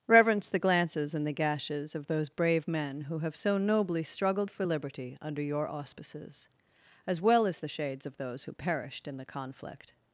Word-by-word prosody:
Reverence 225 -3 +8
the 190 - +1
glances 170 -5 +2
and 150 -1 -1
the 150 - 0
gashes 150 0 -2
of 150 -2 -6
those 155 -2 0
brave 165 +1 +2
men 150 -4 -3
who 160 +2 -5
have 160 -1 -3
so 200 +3 +2
nobly 195 -5 +2
struggled 195 +5 0
for 200 -1 -3
liberty 140 -6 -4
under 150 -1 -5
your 145 +1 -1
auspices, 145 -3 -10 0.6
as 180 -2 -1
well 230 +1 +7
as 180 -5 -2
the 155 - -6
shades 140 -2 -5
of 140 -1 -9
those 130 0 -6
who - - -10
perished 150 -6 -4
in 140 -2 -8
the 130 - -11
conflict! 135 -1 -11
155 Hz, 190 wpm, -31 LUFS, 145-180 Hz, 0.6 s, Reverence